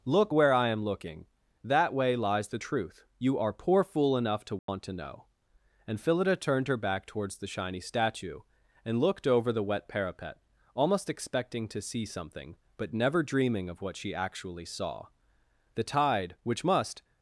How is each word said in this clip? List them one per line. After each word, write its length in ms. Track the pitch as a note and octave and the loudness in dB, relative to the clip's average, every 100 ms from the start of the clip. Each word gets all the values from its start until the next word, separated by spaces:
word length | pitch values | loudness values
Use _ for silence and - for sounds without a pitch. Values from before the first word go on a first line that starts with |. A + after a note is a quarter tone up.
Look 280 | B2+ F3 G#3+ | 4 4 6
where 220 | D3+ D3 | 6 6
I 160 | B2+ A#2+ | 6 4
am 160 | A2 | 2
looking; 400 | G#2 F#2+ F2 D#2+ F2 _ _ _ | -2 -4 -8 -14 -18 _ _ _
that 320 | A2+ C#3+ E3 | 2 4 4
way 220 | C3+ B2+ | 2 2
lies 320 | B2 G#2 G#2 G#2 | 2 2 2 0
the 120 | A2+ | -8
truth 440 | - C#3 D#2+ - _ _ | -2 -2 -2 -10 _ _
you 180 | B2+ C3+ | 0 2
are 120 | G#2+ | 0
poor 300 | - - F#3+ | 0 4 4
fool 340 | F3+ D#3 C#3+ B2+ | 4 2 4 4
enough 280 | A2+ G#2+ | 2 -2
to 120 | - G2 | -4 -8
want 280 | - F#2+ | -4 -6
to 80 | - | -6
know!" 340 | F#2 C#2 - _ _ _ _ _ _ - | -8 -10 -14 _ _ _ _ _ _ -6
And 120 | G#2+ | -2
Phillida 360 | - E3+ F#3 F#3 | 2 2 2 0
turned 320 | - C3 C3+ | 2 0 2
her 80 | B2+ | 0
back 280 | G#2 F#2+ | 0 -2
towards 340 | - A2 G2+ - | -4 -6 -6 -6
the 100 | G2+ | -8
shiny 320 | - F#2 F#2 | -6 -6 -6
statue, 580 | - A#2+ A2+ - F2+ C2+ _ _ _ _ A#2 | -4 0 0 -2 -10 -12 _ _ _ _ -4
and 140 | A#2 | 0
looked 260 | D#3+ G3 C#3+ | 2 0 2
over 260 | B2 A#2 | 4 2
the 120 | A2+ | -2
wet 240 | G2+ G2+ - | -2 -4 -2
parapet, 500 | G#2+ F#2 - E2 - _ _ _ - | -4 -4 -6 -14 -14 _ _ _ -2
almost 340 | D3 G3 - | 2 2 -2
expecting 580 | C#3+ - B2+ A#2+ A#2 G#2+ | -8 -4 -4 -2 -6 -6
to 120 | G#2+ | -6
see 240 | - A#2+ G#2 | -6 -6 -6
something, 520 | F#2 D#2+ - C#2 E2+ _ - | -8 -10 -12 -14 -18 _ -10
but 160 | G2+ | -6
never 300 | A2 C3 E3+ | 0 2 2
dreaming 440 | D3 C3 B2+ G#2+ F2+ | 0 2 2 0 -4
of 140 | F2 | -6
what 140 | F#2+ - | -8 -6
she 180 | G2+ | -6
actually 520 | E2 F#2+ - F#2+ F2 E2 | -4 -4 -6 -10 -10 -12
saw. 400 | - F2+ G#1+ G1+ _ _ _ _ _ _ | -6 -6 -6 -14 _ _ _ _ _ _
The 80 | - | -6
tide, 540 | A2 C#3+ D3 A2 F2+ - | -2 2 2 0 -2 -6
which 200 | A#2 A#2 | -4 -2
must 380 | E3 F3 A2 - _ _ | 2 2 0 -10 _ _